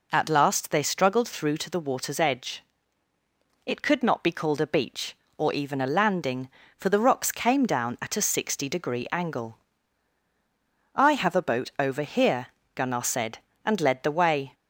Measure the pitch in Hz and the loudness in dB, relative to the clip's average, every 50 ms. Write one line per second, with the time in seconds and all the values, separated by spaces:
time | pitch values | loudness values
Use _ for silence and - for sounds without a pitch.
0 | _ _ - 156 - - 156 147 143 180 - - - - - 151 139 - - - | _ _ 0 0 0 2 4 4 4 4 4 -2 -4 -2 -2 0 0 -2 0 2
1 | 190 196 196 233 240 - - - 160 147 147 156 - 160 180 180 151 143 127 131 | 2 4 4 2 -2 -2 -6 -2 -2 -2 -2 -2 -4 -6 -6 -6 -4 -4 -4 -4
2 | - - 143 - 165 147 131 131 - - - - _ _ _ _ _ _ _ _ | -4 -6 -2 0 0 0 0 -2 -6 -12 -12 -12 _ _ _ _ _ _ _ _
3 | _ _ _ _ _ _ _ _ _ _ _ _ _ - - - - - 294 262 | _ _ _ _ _ _ _ _ _ _ _ _ _ -8 -8 -4 0 0 0 2
4 | - 208 - - - 170 165 - - 156 147 139 156 - - 160 120 - _ - | 2 0 0 2 0 -4 -2 0 -2 -2 0 0 -2 0 0 -2 -2 -2 _ -10
5 | - - - _ _ _ _ - 151 147 - 147 143 135 143 135 131 131 147 190 | -10 -10 -12 _ _ _ _ -2 -2 -2 0 -2 -4 -4 -4 -4 -2 0 0 2
6 | 214 214 190 180 151 135 127 131 131 - _ - - - _ _ - 196 196 208 | 2 2 0 -2 -2 -4 -4 -4 -8 -10 _ -20 -20 -20 _ _ -2 0 0 4
7 | 226 220 208 - - - - - - 226 262 285 262 208 160 123 117 120 123 - | 4 2 2 2 -2 -6 -6 0 2 2 4 4 2 2 2 0 0 -4 -4 -6
8 | - - - 214 - - - 147 - - - - 143 139 170 175 - 139 123 120 | -8 -6 -4 -4 -2 -2 -2 -2 -2 -4 -6 -6 -4 -4 -4 -4 -4 -4 -4 -4
9 | 123 - - 170 180 165 143 131 117 113 110 _ _ _ _ _ _ _ _ _ | -4 -4 -4 -4 -4 -4 -4 -6 -8 -8 -12 _ _ _ _ _ _ _ _ _
10 | _ _ _ _ _ _ _ _ _ _ _ _ _ _ _ _ _ _ _ - | _ _ _ _ _ _ _ _ _ _ _ _ _ _ _ _ _ _ _ 4
11 | 262 294 302 247 180 180 - 185 - - 117 123 131 - _ - 143 135 131 143 | 4 4 4 4 0 2 0 2 0 2 0 0 -2 -4 _ -2 0 0 0 -2
12 | 143 - - 247 262 214 139 123 123 - _ _ _ _ _ - 131 127 127 120 | -6 -2 0 2 2 2 2 0 -4 -10 _ _ _ _ _ -4 -2 -2 -2 -2
13 | 123 - - 127 113 113 113 - _ _ _ _ _ 214 220 185 156 135 131 131 | -2 -2 -2 -2 -4 -4 -6 -14 _ _ _ _ _ -2 0 2 2 2 2 2
14 | - 156 147 170 175 165 156 143 139 135 _ _ _ | 0 -2 2 4 4 4 4 2 -2 -6 _ _ _